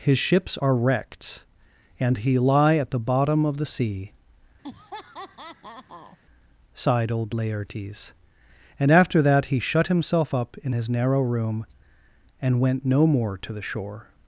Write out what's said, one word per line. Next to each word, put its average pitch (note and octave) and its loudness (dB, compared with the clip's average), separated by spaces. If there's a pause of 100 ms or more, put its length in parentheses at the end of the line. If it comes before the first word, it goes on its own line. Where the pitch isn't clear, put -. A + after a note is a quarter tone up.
His C#3 4
ships - 0
are C3+ 2
wrecked, - -4 (560)
and B2 0
he B2+ 0
lie C#3+ 4
at C#3 -2
the B2+ -2
bottom C#3 0
of C#3+ -2
the D3 -4
sea," G#2 -6 (2500)
sighed A#2+ -2
old A2+ -4
Laertes; G#2+ -8 (680)
and C#3 2
after E3+ 6
that C#3 4
he C3 -2
shut - 0
himself E3+ 0
up A#2+ -6
in B2 -4
his A#2 -4
narrow B2+ 0
room A2+ -2 (800)
and B2+ 2
went C3 0
no C#3 4
more A#2 2
to - -10
the G#2 -8
shore. G#2 -10 (200)